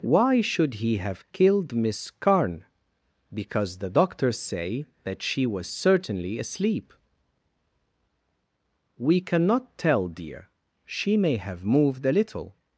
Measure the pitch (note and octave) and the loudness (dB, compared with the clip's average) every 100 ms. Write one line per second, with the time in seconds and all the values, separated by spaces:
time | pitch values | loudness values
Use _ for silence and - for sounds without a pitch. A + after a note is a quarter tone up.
0 | A#2 E3 B3 B3+ G#3+ - D#3 A2 A2+ G#2+ | 4 4 6 2 2 0 0 0 -2 0
1 | F#2+ F#2 _ - F#3+ G3+ D#3+ A#2 A2+ G#2+ | -2 -6 _ 2 4 4 0 0 0 -2
2 | - _ G3 G3 G#2 E2+ - _ _ _ | -12 _ 2 4 2 -4 -14 _ _ _
3 | _ _ _ G#2 G2+ G#2+ G2 F#2 F#2+ A2+ | _ _ _ -10 -4 -2 -4 -6 -2 2
4 | F#3 - B2+ - - F#2+ E2+ A#2+ D3 _ | 2 0 -2 -2 -6 -6 -4 -6 -8 _
5 | - - - - B2+ G2 F2 - F#3 F#3 | -10 -6 -6 -2 -2 -2 -6 0 2 2
6 | F#3 G2 F2 A2+ A#2 - G#3 F3 - _ | 0 -6 -4 -6 -8 -4 -2 -2 -6 _
7 | _ _ _ _ _ _ _ _ _ _ | _ _ _ _ _ _ _ _ _ _
8 | _ _ _ _ _ _ _ _ _ _ | _ _ _ _ _ _ _ _ _ _
9 | B2 F3+ F3+ E3+ F3 B3 B3+ - E3+ B2 | 0 0 2 0 2 0 -2 -2 0 2
10 | F2+ E2+ D#2+ B1+ - _ _ _ - - | 0 -6 -12 -14 -18 _ _ _ -12 -6
11 | G3 G#3+ F3+ A2+ F#2+ F2 F#2+ C#3 C#3+ C3 | 0 2 2 0 -4 -6 2 4 4 0
12 | C3 E3+ G#3+ F#2 E2+ _ _ | 0 0 -2 -6 -12 _ _